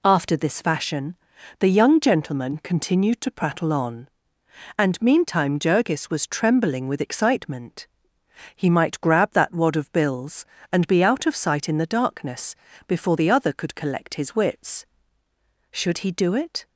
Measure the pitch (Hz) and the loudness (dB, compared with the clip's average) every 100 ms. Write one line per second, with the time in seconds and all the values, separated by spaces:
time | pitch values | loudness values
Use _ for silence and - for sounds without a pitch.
0 | 196 190 - 160 151 - - 156 - 147 | 4 4 2 -2 -2 -2 -2 -2 -4 -6
1 | 139 - _ _ - - 190 190 240 320 | -6 -12 _ _ -20 0 2 6 6 6
2 | 277 165 - 143 131 151 - 175 - 180 | 4 2 0 -4 -4 -6 -2 -2 0 0
3 | 208 233 - - 147 - 160 147 123 117 | 2 -2 -6 -4 -6 -4 -2 -2 -4 -8
4 | 120 _ _ _ _ - - - 196 180 | -18 _ _ _ _ -20 -10 0 0 2
5 | 233 302 349 170 143 147 165 196 240 151 | 4 4 2 0 0 0 2 2 0 -4
6 | - 156 - - 226 247 202 127 131 139 | -4 -4 -4 -2 2 2 2 -2 -4 -4
7 | - - 220 254 - 127 120 - - _ | -4 0 0 0 -4 -10 -12 -18 -20 _
8 | _ _ _ - - _ 185 170 165 - | _ _ _ -20 -20 _ 2 4 2 0
9 | 165 160 190 - 151 170 165 156 143 170 | 2 2 2 2 0 0 0 0 -2 -2
10 | 147 127 135 - - - - 180 170 180 | -2 -4 -8 -10 -12 -20 -2 0 2 4
11 | 185 262 320 - 180 147 - 156 160 226 | 4 2 -2 -2 -2 -2 -2 -2 0 -2
12 | - - 131 123 - - _ - - 175 | -2 -4 -10 -6 -8 -8 _ -20 -6 -4
13 | - 160 160 254 156 - 160 - 147 131 | 0 0 2 2 0 -6 -10 -6 -6 -6
14 | - - 139 226 196 - - - - _ | -8 -8 -4 0 -2 -2 -8 -8 -10 _
15 | _ _ _ _ _ _ _ - 180 170 | _ _ _ _ _ _ _ -6 -4 -2
16 | 190 175 180 220 339 - - | -4 0 0 0 -4 -10 -12